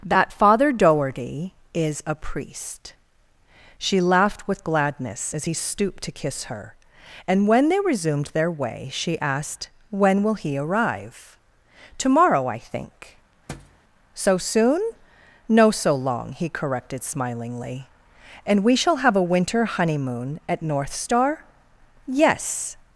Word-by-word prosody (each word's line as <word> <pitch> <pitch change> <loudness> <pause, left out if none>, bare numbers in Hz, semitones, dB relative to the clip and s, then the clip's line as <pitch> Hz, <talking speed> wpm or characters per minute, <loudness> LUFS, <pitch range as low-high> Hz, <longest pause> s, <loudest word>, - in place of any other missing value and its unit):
"That 190 -1 +3
Father 225 +8 +6
Doherty 155 - +1 0.2
is 155 -4 -2
a 155 - -2
priest." - - -11 0.8
She 195 -3 +1
laughed 185 +4 +3
with 195 0 -4
gladness 145 -6 -2
as 155 +1 -6
he 170 +1 -3
stooped 195 +4 -3
to 170 - -6
kiss 145 -6 -7
her; - - -13 0.5
and 195 +3 +2
when 245 +7 +5
they 380 +3 +3
resumed 165 - -1
their 160 +2 +1
way, 135 -4 -7
she 165 +4 -3
asked, 140 0 -4 0.2
"When 200 -1 +3
will 215 +1 +1
he 155 -9 -5
arrive?" 190 +12 -3 0.6
"Tomorrow, 330 +6 +4
I - - -5
think." - - -13 1.0
"So 195 -2 +2
soon?" 260 - +2 0.6
"No 225 -1 +7
so 155 - +1
long!" 130 -1 -4
he 165 +3 -6
corrected 130 -4 -6
smilingly. 120 0 -7 0.6
"And 205 -1 +3
we 245 +3 +5
shall 335 +6 +3
have 250 -5 +4
a 180 -2 +2
winter 180 +6 +2
honeymoon 145 - -3
at 175 -1 -3
North 140 -3 -4
Star?" 265 +6 0 0.6
"Yes!" 285 +4 +1
180 Hz, 130 wpm, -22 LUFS, 145-220 Hz, 1.0 s, No